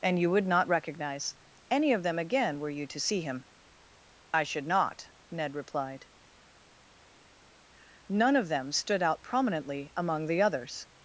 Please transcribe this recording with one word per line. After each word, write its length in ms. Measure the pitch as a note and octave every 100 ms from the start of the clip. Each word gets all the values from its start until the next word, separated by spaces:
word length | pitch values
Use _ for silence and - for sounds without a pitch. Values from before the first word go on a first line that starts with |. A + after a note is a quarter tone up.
"And 140 | F#3 F3+
you 140 | F3
would 160 | G3 F#3+
not 200 | F3 E3+
recognize 680 | E3+ - D3+ D3 C#3 - - - - -
any 240 | C4+ D4+
of 80 | A3
them 160 | F3 E3
again 420 | E3 C4 G#3 C#3+
were 120 | D3
you 160 | D3 C#3+
to 120 | D3
see 220 | - G#3
him?" 240 | D#3 B2+ - - - - - - - - -
"I 80 | D#3+
should 220 | D3+ D#3
not," 440 | C#3+ F#3+ D3 - - - -
Ned 240 | E3+ D3
replied. 540 | C#3+ C3+ D3 C3+ C3+ - - - - - - - - - - - - - - - - - - - - -
"None 280 | G3+ A#3+ C#4
of 100 | F3
them 240 | D3 C3
stood 300 | D3 - G3+
out 240 | E3+ -
prominently 680 | - B3+ B3+ D#3+ C#3 C#3 C#3+ -
among 300 | F3 D#3 D#3
the 120 | E3+
others." 460 | G#3 D3 A#2+ - - -